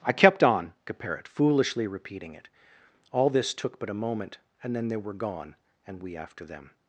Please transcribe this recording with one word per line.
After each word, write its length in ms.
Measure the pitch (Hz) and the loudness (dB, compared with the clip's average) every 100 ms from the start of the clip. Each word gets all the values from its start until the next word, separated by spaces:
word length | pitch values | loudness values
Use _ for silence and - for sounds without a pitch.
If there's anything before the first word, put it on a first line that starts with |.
I 100 | - | -2
kept 300 | 123 196 190 | 8 8 8
on 300 | 135 101 87 _ - | 4 4 -2 _ -14
a 40 | |
parrot, 340 | 107 - 80 - | -10 -8 -8 -8
foolishly 600 | - 147 143 127 120 107 | 2 4 4 2 0 -4
repeating 460 | 95 - 98 85 | -6 -12 -12 -12
it. 140 | 78 - _ _ _ _ _ _ | -16 -20 _ _ _ _ _ _
All 180 | 127 139 | 2 4
this 240 | 131 117 | 4 0
took 280 | - 127 - | -4 -8 -6
but 100 | 104 | -8
a 40 | |
moment 440 | 104 113 110 98 - _ _ | -4 -4 -4 -6 -14 _ _
and 140 | 123 120 | -6 -4
then 120 | 113 | -2
they 80 | 110 | -4
were 160 | 104 | -6
gone 420 | 98 110 87 76 - _ _ - | -6 -6 -6 -12 -16 _ _ -16
and 160 | 92 | -12
we 140 | 92 85 | -10 -10
after 280 | 80 - | -12 -14
them. 260 | 80 78 69 _ | -14 -14 -16 _